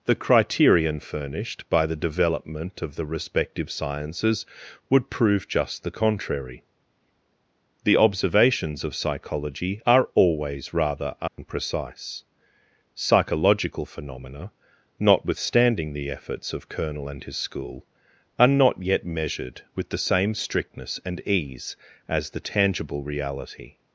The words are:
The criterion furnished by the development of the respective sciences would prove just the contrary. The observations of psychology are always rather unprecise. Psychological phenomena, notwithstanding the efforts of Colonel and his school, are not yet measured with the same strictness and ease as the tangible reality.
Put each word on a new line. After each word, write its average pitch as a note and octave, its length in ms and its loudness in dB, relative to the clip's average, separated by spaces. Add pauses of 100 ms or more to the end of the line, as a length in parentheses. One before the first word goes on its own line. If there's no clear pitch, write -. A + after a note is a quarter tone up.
The A#2+ 100 4
criterion G2+ 840 4
furnished D2+ 680 -8
by D#2+ 160 4
the D#2+ 100 -2
development D#2+ 840 -2
of D2+ 140 -6
the E2 100 -4
respective D#2+ 640 -4
sciences D2+ 760 -2 (420)
would C3+ 220 2
prove G2+ 360 4
just - 360 -2
the - 80 -4
contrary. C#2+ 720 -2 (1200)
The G#2+ 140 4
observations F#2+ 880 2
of D2 100 -4
psychology D2+ 920 -4
are B2+ 260 4
always D2+ 580 2
rather D2 480 0
unprecise. - 1040 -6 (680)
Psychological F2 920 2
phenomena, C#2 640 -10 (480)
notwithstanding G2 920 4
the C#2+ 180 -4
efforts - 420 -8
of C#2+ 160 -8
Colonel D2 380 -4
and C#2+ 160 -10
his D2 140 -10
school, C2 480 -10 (520)
are B2 100 6
not C#3 340 4
yet F#2 240 0
measured D#2 560 -6 (140)
with - 140 -4
the - 80 -4
same G2+ 360 0
strictness - 720 -6
and F2+ 200 -6
ease D2+ 520 -4 (280)
as D#2 260 -4
the - 100 -6
tangible F2 600 -2
reality. C#2 720 -8 (200)